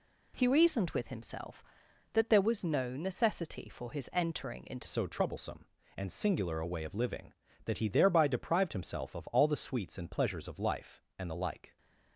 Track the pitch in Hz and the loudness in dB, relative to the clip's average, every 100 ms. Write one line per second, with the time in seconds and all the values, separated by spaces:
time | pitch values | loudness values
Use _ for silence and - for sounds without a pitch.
0 | _ _ _ - 247 285 330 254 180 135 | _ _ _ 0 4 6 4 4 0 -2
1 | - 113 - - - - - _ _ _ | -4 -4 -4 -4 -10 -14 -20 _ _ _
2 | _ 220 226 208 196 226 175 147 127 131 | _ 0 6 4 6 0 0 0 0 -4
3 | 180 170 220 - 170 - - - 120 151 | -2 2 0 0 -6 -6 -10 -10 -6 -6
4 | - 185 170 - 127 127 - 127 - - | -2 -2 -2 -4 -8 -10 -10 -6 -2 -2
5 | 92 - 85 76 - - - _ _ - | -2 0 -2 -2 -6 -8 -16 _ _ -8
6 | 98 - 208 151 87 80 85 85 78 101 | -2 2 2 2 0 0 -2 -2 -4 -2
7 | 120 - - _ _ _ - 107 110 127 | -2 -2 -10 _ _ _ -6 -2 2 4
8 | 190 165 147 127 - 175 190 92 - 80 | 6 6 4 0 0 0 2 -2 -2 -4
9 | 67 85 - 123 151 151 - 127 92 - | -4 -8 0 2 4 2 0 -2 -2 -4
10 | 87 - 123 87 80 78 107 76 - - | -4 0 0 -2 -8 -2 -2 -2 -8 -20
11 | _ - 90 85 90 - - _ _ _ | _ -8 -6 -2 -4 -6 -16 _ _ _
12 | _ | _